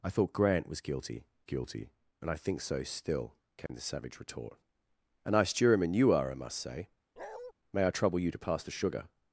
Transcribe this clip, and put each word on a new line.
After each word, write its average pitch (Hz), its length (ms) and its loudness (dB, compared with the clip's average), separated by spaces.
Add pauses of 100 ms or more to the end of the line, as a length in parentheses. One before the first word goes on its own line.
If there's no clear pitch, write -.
"I 90 60 -2
thought 95 260 2
Grant 98 340 4
was 80 140 -8
guilty 64 440 -6 (200)
guilty, 58 460 -6 (300)
and 82 100 -4
I 80 40 0
think 85 260 -4
so 69 200 -4
still," 69 540 -4 (200)
came - 200 -10
the 60 60 -14
savage 62 380 -10
retort. - 400 -12 (640)
"A - 60 -6
nice 104 240 4
juryman 101 400 6
you 120 180 6
are, 67 200 4
I 65 40 -6
must 64 220 -10
say! 69 320 -10 (840)
May 98 140 4
I 90 60 4
trouble 92 280 2
you 90 100 2
to - 80 -8
pass 82 240 -4
the - 100 -10
sugar?" - 360 -2 (240)